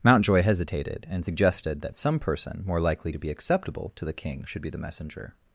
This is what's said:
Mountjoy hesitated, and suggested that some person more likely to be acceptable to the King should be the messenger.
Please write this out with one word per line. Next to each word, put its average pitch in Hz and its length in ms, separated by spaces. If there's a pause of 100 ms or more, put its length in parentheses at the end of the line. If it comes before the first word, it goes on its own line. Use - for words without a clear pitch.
Mountjoy 107 380
hesitated, 87 680
and 90 140
suggested 82 580
that - 160
some 151 220
person - 460
more 90 140
likely 82 320
to 76 80
be 76 140
acceptable - 640
to 82 100
the 80 80
King - 320
should - 160
be 78 80
the - 80
messenger. - 600 (180)